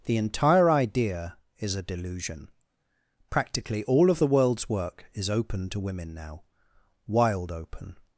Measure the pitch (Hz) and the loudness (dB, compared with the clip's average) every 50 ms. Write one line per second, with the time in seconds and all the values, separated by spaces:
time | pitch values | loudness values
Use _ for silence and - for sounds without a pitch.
0 | _ - 120 110 107 107 - - 143 147 170 185 175 165 156 143 131 110 - 127 | _ 0 0 0 0 -2 -2 2 4 4 6 6 6 6 6 4 2 0 0 0
1 | 117 104 90 85 85 85 - - _ _ _ _ 110 104 95 98 90 - 92 87 | 0 0 -2 -6 -8 -10 -12 -16 _ _ _ _ -6 -6 -6 -6 -6 -6 -8 -6
2 | 90 90 90 90 - - 82 73 - - _ _ _ _ _ _ _ _ _ _ | -6 -8 -8 -8 -8 -10 -10 -12 -14 -20 _ _ _ _ _ _ _ _ _ _
3 | _ _ _ _ _ _ - 151 - - - - - - 110 107 - - 127 143 | _ _ _ _ _ _ -2 -2 -2 -2 -6 -8 -4 -4 -4 -4 0 2 4 6
4 | 175 185 175 - 156 139 139 135 131 123 123 107 - - 110 101 87 87 _ - | 6 4 6 4 4 4 6 4 4 4 2 -2 -2 -4 -2 -2 -2 -6 _ -12
5 | - - _ 104 95 98 104 113 113 - 104 95 92 92 - 104 98 98 95 90 | -20 -14 _ -6 -4 0 0 0 0 -2 -4 -4 -4 -4 -6 -4 -4 -4 -6 -6
6 | 85 82 80 80 78 78 78 82 _ _ _ _ _ _ _ _ _ _ _ _ | -8 -10 -10 -12 -12 -12 -12 -14 _ _ _ _ _ _ _ _ _ _ _ _
7 | _ - 101 117 120 117 104 92 90 85 85 82 80 _ - - - 92 90 - | _ -2 2 2 2 2 2 -2 -4 -6 -8 -10 -10 _ -14 -14 -14 -14 -16 -20
8 | _ _ _ | _ _ _